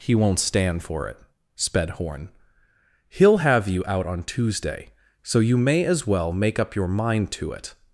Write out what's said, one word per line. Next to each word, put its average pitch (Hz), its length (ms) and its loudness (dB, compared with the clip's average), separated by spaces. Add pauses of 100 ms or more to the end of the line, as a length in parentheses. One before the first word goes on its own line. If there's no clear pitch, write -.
"He 123 120 2
won't 104 240 4
stand 90 420 0
for 78 300 -6
it," 55 100 -14 (380)
sped 85 340 -2
Horn. 76 380 -8 (800)
"He'll 202 300 6
have 131 300 2
you 92 200 0
out 92 200 0
on 87 200 -6
Tuesday, - 640 -4 (340)
so - 160 0
you 117 180 4
may 139 280 2
as 175 200 -2
well 85 280 0
make 104 260 0
up - 160 -4
your 92 140 0
mind 110 420 0
to 78 220 -8
it." - 220 -14 (180)